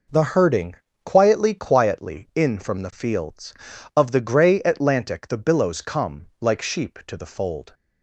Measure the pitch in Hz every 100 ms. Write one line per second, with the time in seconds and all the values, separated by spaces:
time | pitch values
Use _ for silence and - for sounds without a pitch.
0 | _ 151 147 185 180 117 85 - _ _
1 | - 190 202 214 214 208 - 131 110 -
2 | 92 80 - - 151 104 - 95 92 -
3 | 120 104 76 - - _ - - - -
4 | 135 127 110 135 175 190 170 165 143 131
5 | 104 85 - 113 127 160 95 82 - 151
6 | 101 71 85 _ 117 110 - - 104 -
7 | - 87 87 - 95 78 - _ _ _